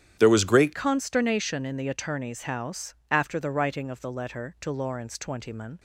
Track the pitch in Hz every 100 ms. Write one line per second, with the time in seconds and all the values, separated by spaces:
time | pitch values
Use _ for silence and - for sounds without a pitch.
0 | _ _ 110 113 98 123 151 - 277 269
1 | - 247 233 220 - 143 131 135 135 135
2 | - 147 120 120 - 123 123 190 - _
3 | _ 151 147 165 147 139 143 139 135 127
4 | 127 127 123 123 120 - 165 135 131 123
5 | 113 - - 127 123 113 110 170